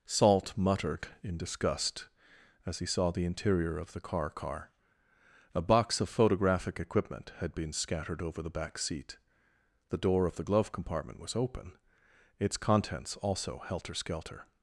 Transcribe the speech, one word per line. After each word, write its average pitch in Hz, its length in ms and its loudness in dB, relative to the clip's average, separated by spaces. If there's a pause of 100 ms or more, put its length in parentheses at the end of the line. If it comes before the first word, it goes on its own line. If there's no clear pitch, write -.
Salt - 520 6
muttered 92 500 2 (160)
in 87 140 -6
disgust - 720 -2 (580)
as 87 140 -6
he 90 60 -2
saw 90 260 2
the 87 140 -2
interior 87 520 2
of 85 160 -8
the - 80 -10
car 78 280 -4
car. - 420 -8 (840)
A 87 60 2
box 113 400 4
of 104 80 2
photographic 95 720 4
equipment - 580 -2
had 82 180 -6
been 78 180 -4
scattered 80 480 -4
over 82 200 -6
the 82 100 -6
back 80 280 -6
seat. - 380 -6 (720)
The 92 80 -2
door 92 300 4
of 80 80 -2
the 85 80 -6
glove 101 280 2
compartment 78 480 -6
was - 160 -10
open, 120 420 -6 (600)
its 98 200 -2
contents 101 600 0
also - 400 -4
helter - 380 -8
skelter. - 500 -8 (180)